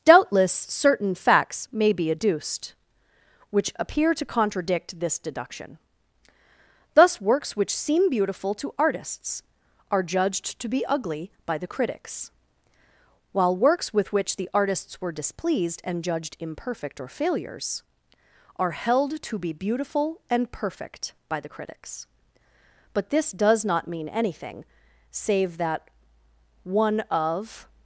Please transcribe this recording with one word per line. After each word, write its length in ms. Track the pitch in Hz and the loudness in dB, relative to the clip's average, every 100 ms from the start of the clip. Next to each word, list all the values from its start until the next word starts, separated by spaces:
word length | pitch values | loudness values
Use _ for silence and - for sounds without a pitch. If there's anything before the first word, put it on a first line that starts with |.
Doubtless 480 | - 349 370 196 185 | 10 8 8 2 2
certain 600 | - - - 285 277 202 | 0 -10 2 2 4 0
facts 540 | 180 - 175 - - - | 0 4 4 4 -10 -8
may 220 | 220 214 | 2 2
be 160 | 180 160 | 2 0
adduced, 640 | 160 220 156 - - - _ _ _ _ _ _ _ _ | 2 0 0 -4 -10 -12 _ _ _ _ _ _ _ _
which 200 | 202 - - | -2 -2 -6
appear 380 | - 294 320 | -4 2 2
to 100 | 320 | 2
contradict 760 | 285 233 214 202 175 175 - 165 | -2 0 0 -2 -2 -2 -2 -6
this 200 | 170 - | -4 -4
deduction. 580 | 160 131 123 - - - _ _ _ _ _ _ _ _ _ _ _ | -6 -8 -10 -12 -16 -18 _ _ _ _ _ _ _ _ _ _ _
Thus 260 | 285 349 - | 8 8 6
works 340 | 196 277 - | 0 0 0
which 200 | 208 190 | -4 -2
seem 340 | - - 320 381 | -2 0 2 4
beautiful 460 | 240 196 190 196 | 2 0 -2 -4
to 180 | 208 262 - | -4 -6 0
artists, 640 | 302 185 - - - - _ _ _ _ _ | 0 0 -8 -10 -10 -10 _ _ _ _ _
are 120 | 196 | -2
judged 540 | 175 185 190 196 - - | 0 0 0 -2 -8 -8
to 120 | 226 | -4
be 160 | 262 | -2
ugly 480 | - 285 185 151 180 _ | 0 -2 -2 -6 -8 _
by 120 | - 156 | -4 -4
the 100 | - | -4
critics; 640 | - 233 - - - - _ _ _ _ _ _ _ _ _ _ | -2 -2 -2 -12 -14 -14 _ _ _ _ _ _ _ _ _ _
while 220 | 196 180 | 0 2
works 380 | 185 262 339 - | 4 4 2 0
with 180 | 208 190 | -2 0
which 260 | 202 196 - | -2 -2 -6
the 120 | 180 | -2
artists 460 | 202 196 190 - - | 0 0 -2 -6 -8
were 100 | 180 | -8
displeased 720 | 151 147 - 339 277 170 175 | -6 -8 -4 -2 0 0 -4
and 200 | - 175 | -6 -4
judged 320 | 170 165 160 - | -2 -4 -6 -10
imperfect 600 | 165 156 - 151 147 - | -10 -8 -8 -8 -8 -10
or 100 | 127 | -14
failures, 720 | - 320 269 135 - - - _ _ _ _ _ _ _ - | -4 -2 -2 -4 -10 -8 -10 _ _ _ _ _ _ _ -4
are 140 | 180 | -4
held 500 | 156 226 254 285 302 | -2 2 2 2 -4
to 160 | - 208 | -6 -4
be 160 | 165 | -4
beautiful 680 | 156 190 247 277 294 302 320 _ | -4 -2 -2 -2 -2 -2 -4 _
and 200 | 240 247 | -2 -2
perfect 600 | - 196 - - - - _ _ | -4 -6 -6 -14 -12 -14 _ _
by 100 | 156 | -8
the 100 | 147 | -8
critics. 580 | - 147 - - - - _ _ _ _ _ _ _ _ | -14 -14 -14 -16 -16 -18 _ _ _ _ _ _ _ _
But 180 | 202 196 | -6 0
this 200 | 294 294 | 0 0
does 320 | 180 208 220 | 0 2 4
not 240 | 214 170 - | 2 -2 -2
mean 220 | 170 156 | -8 -6
anything, 560 | 220 220 - 120 98 - _ _ _ _ - - 196 | -2 -4 -4 -12 -14 -18 _ _ _ _ -8 0 2
save 140 | 185 165 | 0 -2
that 340 | 165 160 _ _ _ _ _ _ _ _ | -4 -4 _ _ _ _ _ _ _ _
one 380 | 180 196 214 214 | -2 2 2 0
of 680 | - 170 160 170 220 - - _ | 0 0 0 -2 -6 -16 -20 _